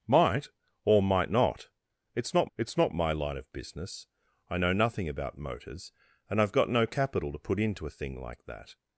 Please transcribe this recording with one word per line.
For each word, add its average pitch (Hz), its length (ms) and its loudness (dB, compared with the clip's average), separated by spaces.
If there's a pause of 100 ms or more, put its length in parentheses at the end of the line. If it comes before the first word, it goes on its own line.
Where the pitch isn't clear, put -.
"Might, 123 400 4 (360)
or 107 180 6
might 95 280 2
not. 104 400 2 (460)
It's - 180 -4
not 175 240 0
it's - 180 -4
not 165 180 0
my 80 180 2
line 73 240 -2
of 65 160 -12
business. - 540 -12 (420)
I 90 100 -4
know 90 140 2
nothing 107 360 0
about 69 300 -6
motors, 65 520 -10 (380)
and 104 120 0
I've 107 120 2
got - 160 2
no 113 180 2
capital 120 460 -2
to 73 60 -8
put 95 200 -2
into 104 280 -2
a 71 40 -6
thing 67 300 -8
like 60 260 -12
that." 53 300 -16 (220)